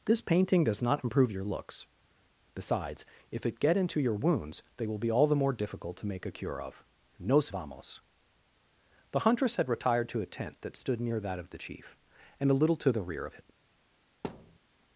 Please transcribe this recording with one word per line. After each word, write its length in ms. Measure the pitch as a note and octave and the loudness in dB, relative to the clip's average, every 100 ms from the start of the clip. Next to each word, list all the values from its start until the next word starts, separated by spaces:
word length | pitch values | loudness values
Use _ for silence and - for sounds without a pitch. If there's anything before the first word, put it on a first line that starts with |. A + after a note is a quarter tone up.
This 160 | - A#3 | 2 0
painting 420 | - F3 F#3 F3+ | 4 2 4 4
does 180 | C#3 G#2 | 4 2
not 220 | A#2+ C#3 | 2 0
improve 280 | A#2+ C3+ B2 | 2 4 4
your 120 | F#2+ | 2
looks; 420 | G2 F2 - - - _ _ _ _ _ _ | -4 -4 -6 -10 -10 _ _ _ _ _ _
besides, 500 | - - A2 D#2 D2+ - - _ | -4 0 0 -2 -8 -12 -20 _
if 160 | A#2+ | -4
it 140 | A#2+ A2+ | -4 0
get 180 | C#3+ F#3+ | 2 2
into 240 | F3+ D#3 | 2 0
your 140 | B2+ | 0
wounds, 480 | G#2 D3 C3+ D2+ - _ - | 2 2 0 -2 -8 _ -6
they 100 | A2 | -4
will 100 | G#2+ | -2
be 140 | A2+ | 0
all 160 | A2+ D3 | 4 4
the 80 | |
more 180 | D3 C3+ | 4 2
difficult 420 | A#2+ G#2 F#2 F2 F#2 | 0 -4 -4 -8 -6
to 100 | G#2 | -4
make 180 | F#2 | -4
a 60 | G2 | -6
cure 280 | - F2+ C#2 | -4 -4 -4
of. 240 | C2+ - _ _ _ - | -6 -12 _ _ _ -8
Nos 320 | F#2 C#3+ C#3+ | 4 4 4
vamos!" 560 | G2 D2 C#2 - - _ _ _ _ _ _ _ _ _ _ _ | -6 -8 -10 -12 -14 _ _ _ _ _ _ _ _ _ _ _
The 80 | C#3+ | 2
huntress 360 | A3 A#3+ C4 - | 2 4 0 0
had 140 | B2+ | -2
retired 400 | A#2+ B2+ A#2+ A#2 | 0 2 0 0
to 100 | A#2 | -4
a 60 | F#2 | -4
tent 340 | - F#2 - | -6 -8 -8
that 160 | G2 - | -10 -6
stood 240 | - A#2 | -4 -2
near 180 | A#2+ A2+ | -2 -4
that 180 | G2 F2+ | -4 -8
of 100 | E2+ | -10
the 80 | D#2+ | -14
chief, 400 | - D#2 - - _ - - _ | -12 -14 -16 -20 _ -20 -20 _
and 120 | C#3 | 2
a 40 | |
little 220 | C3+ D#3+ D#3+ | 4 2 4
to 160 | C#3 | 2
the 80 | A2 | 2
rear 240 | F2+ D2 | -2 -6
of 120 | C#2+ | -6
it. 100 | - _ _ _ _ _ _ _ _ - - - _ _ _ _ | -12 _ _ _ _ _ _ _ _ -12 -12 -20 _ _ _ _